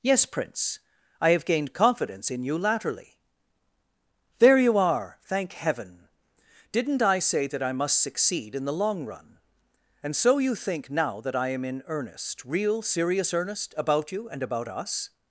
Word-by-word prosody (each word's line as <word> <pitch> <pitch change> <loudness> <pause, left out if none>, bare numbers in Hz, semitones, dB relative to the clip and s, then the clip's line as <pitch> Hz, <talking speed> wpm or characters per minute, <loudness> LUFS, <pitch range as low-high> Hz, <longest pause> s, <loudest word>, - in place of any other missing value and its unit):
"Yes, 265 0 +6
Prince. - - -4 0.4
I 165 - +4
have 170 0 +4
gained 155 -5 0
confidence 205 - +1
in 125 0 -5
you 145 +5 -2
latterly." 220 - -3 1.2
"There 255 +3 +10
you 245 -4 +5
are! 185 -5 +1
Thank 190 0 -4
heaven! 115 - -5 0.6
Didn't 255 +2 0
I 195 -3 +4
say 150 -5 +2
that 140 0 -6
I 130 -1 -1
must 145 +2 +3
succeed 125 - +1
in 135 0 -5
the 140 - -2
long 200 -2 -2
run? - - -15 0.6
And 145 +1 -5
so 250 - +5
you 265 -3 +1
think 175 -9 -6
now 145 -8 -2
that 130 +2 -5
I 130 0 0
am 130 0 -4
in 130 +1 -7
earnest, 150 -6 -7
real, 210 - -1
serious 180 -3 0
earnest 190 +4 -3
about 150 0 0
you 205 +5 -7
and 140 - -11
about 120 -2 -4
us?" - - -5
165 Hz, 170 wpm, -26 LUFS, 135-210 Hz, 1.2 s, There